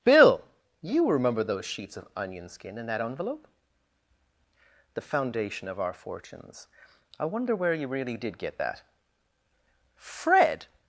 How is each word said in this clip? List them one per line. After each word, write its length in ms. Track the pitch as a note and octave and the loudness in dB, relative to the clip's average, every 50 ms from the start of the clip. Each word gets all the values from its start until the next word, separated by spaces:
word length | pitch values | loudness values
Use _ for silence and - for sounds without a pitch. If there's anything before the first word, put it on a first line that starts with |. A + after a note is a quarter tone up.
| _ | _
"Bill! 380 | A#3+ C#4 D#4 C#4 D3 F#2 D#2+ - - _ _ _ _ _ _ | 8 10 10 10 10 8 4 -4 -18 _ _ _ _ _ _
You 260 | - D#3+ B3+ E4 E4+ | -10 -2 0 2 2
remember 360 | B3+ D#3+ C3+ B2 B2 A#2 A2 A2 | 2 2 2 2 2 2 0 -2
those 200 | G#2 G2+ F#2+ G2 | -2 -2 -4 -4
sheets 320 | - - - G2+ - - | -10 -10 -10 -12 -12 -14
of 120 | G2 - - _ | -18 -18 -12 _
onion 340 | - G2+ F#2 F#2 F2+ F2 F2+ | -8 -8 -8 -8 -12 -14 -16
skin 300 | - - - F#2 G2+ A#2 | -18 -16 -16 -14 -12 -12
in 80 | A#2 | -8
that 140 | A2+ A2 A2 | -6 -4 -4
envelope?" 460 | A#2 A#2 C3 C#3+ F3+ A3+ D4 D#4 - _ _ _ _ _ _ _ _ _ _ _ _ _ _ _ _ _ _ _ _ _ _ _ _ _ _ _ _ _ _ | -4 -6 -6 -8 -8 -8 -8 -10 -14 _ _ _ _ _ _ _ _ _ _ _ _ _ _ _ _ _ _ _ _ _ _ _ _ _ _ _ _ _ _
"The 120 | A#2 - | -12 -8
foundation 600 | - - C#3+ C3+ A#2 A2 A#2 G#2+ G2+ - - - | -4 -4 -2 -2 -2 -4 -4 -4 -4 -8 -10 -10
of 120 | F#2+ F#2 G2 | -10 -6 -4
our 140 | F#2+ F2+ F2+ | -4 -6 -6
fortunes; 720 | - - G2+ F#2 F2+ - - - - - - - - - _ _ _ - _ _ _ _ _ - - | -8 -14 -14 -14 -12 -14 -18 -20 -20 -20 -20 -20 -20 -20 _ _ _ -20 _ _ _ _ _ -8 -6
I 60 | C#3 | -6
wonder 300 | D#3+ G3 A3+ B3+ A#3+ A3+ | -4 -4 -4 -4 -4 -2
where 200 | F#3 F3+ F3 E3 | -2 0 -2 -2
you 120 | D#3+ D3 | -2 -4
really 300 | B2 C3 C3+ C3 B2 A#2 | -6 -6 -6 -4 -6 -8
did 220 | G#2 A#2+ A2 F2 - | -6 -6 -8 -8 -6
get 180 | F2+ D#2 - | -8 -8 -6
that... 280 | - D2 A#1 G#1+ - _ _ _ _ _ _ _ _ _ _ _ _ _ _ _ _ _ _ _ _ _ _ _ | -4 -6 -6 -6 -10 _ _ _ _ _ _ _ _ _ _ _ _ _ _ _ _ _ _ _ _ _ _ _
Fred!" 680 | _ - - - - - D#4+ F4+ F#4+ - F#2 D#2+ E2 - _ _ _ _ | _ -20 -18 -16 -6 2 4 6 6 6 4 2 -4 -10 _ _ _ _